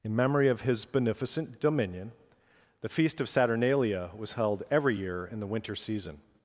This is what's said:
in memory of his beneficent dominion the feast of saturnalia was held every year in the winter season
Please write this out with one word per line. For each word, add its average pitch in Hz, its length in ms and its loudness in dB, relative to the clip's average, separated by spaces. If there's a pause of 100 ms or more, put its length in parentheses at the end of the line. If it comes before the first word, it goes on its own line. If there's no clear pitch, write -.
in 110 120 -2
memory 139 320 4
of 120 140 2
his 117 240 0
beneficent 127 720 -2
dominion 110 520 -2 (720)
the 135 80 -6
feast 160 320 0
of 123 80 0
saturnalia 117 880 2
was 107 180 -8
held 104 380 0
every 143 240 4
year 92 360 -4
in 110 140 -8
the 104 60 -4
winter 107 280 -4
season 90 460 -6 (240)